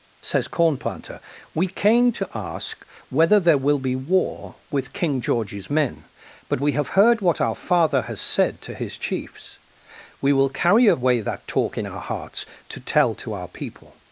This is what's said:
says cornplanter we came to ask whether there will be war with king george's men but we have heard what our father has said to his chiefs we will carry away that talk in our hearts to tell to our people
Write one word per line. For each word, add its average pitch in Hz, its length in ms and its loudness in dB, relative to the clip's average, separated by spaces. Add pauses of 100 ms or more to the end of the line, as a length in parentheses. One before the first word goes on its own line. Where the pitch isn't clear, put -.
(240)
says - 240 0
cornplanter 127 720 -2 (340)
we 180 140 0
came 240 440 2
to - 220 -6
ask 90 520 -6 (220)
whether 165 320 4
there 160 180 4
will 139 220 2
be 131 160 0
war 131 600 -2 (120)
with 135 240 -2
king 143 280 0
george's 104 480 -2
men 120 360 -2 (420)
but 131 140 -2
we 139 140 0
have 143 160 -2
heard 226 320 4
what 170 200 0
our 113 140 0
father 156 460 2
has 113 180 -6
said - 420 0
to 120 120 -10
his 104 240 -6
chiefs - 600 -8 (600)
we 139 140 2
will 135 160 4
carry 214 380 4
away 127 340 2
that 104 240 -4
talk 120 320 -2
in 104 80 -2
our 95 160 -8
hearts - 440 -6 (240)
to - 100 -10
tell 127 360 2
to - 180 -6
our 90 140 -6
people - 520 -10 (120)